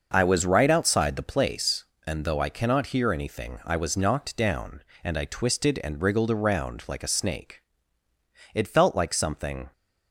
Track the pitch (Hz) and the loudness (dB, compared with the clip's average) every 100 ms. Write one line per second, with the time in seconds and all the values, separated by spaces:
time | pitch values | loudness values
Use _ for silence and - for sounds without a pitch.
0 | _ 95 92 92 90 95 139 160 - - | _ 2 4 4 4 4 6 4 2 2
1 | 76 69 - 143 107 - - - - _ | 2 -2 -4 0 0 0 -4 -4 -8 _
2 | - 78 76 76 71 - 117 135 - 131 | -6 -4 -2 -2 -2 -2 0 0 -2 -2
3 | 120 78 71 - 58 62 - 82 80 98 | 0 -2 -4 -8 -12 -12 -4 -2 0 0
4 | 98 135 - - 107 67 101 - _ - | 2 0 -4 -2 0 0 -6 -14 _ -10
5 | 87 76 73 - 120 - 147 139 73 73 | -4 -4 -4 -2 -2 2 0 0 -4 0
6 | 95 104 113 110 104 92 64 60 - - | 0 2 0 0 2 0 -2 -8 -10 -8
7 | - - 98 - - - _ _ _ _ | -4 -2 -2 -4 -10 -20 _ _ _ _
8 | _ _ _ _ - - - 151 185 - | _ _ _ _ -6 -4 2 4 4 2
9 | 85 - 80 73 73 67 65 _ _ _ | -2 0 -2 -4 -6 -8 -12 _ _ _
10 | _ | _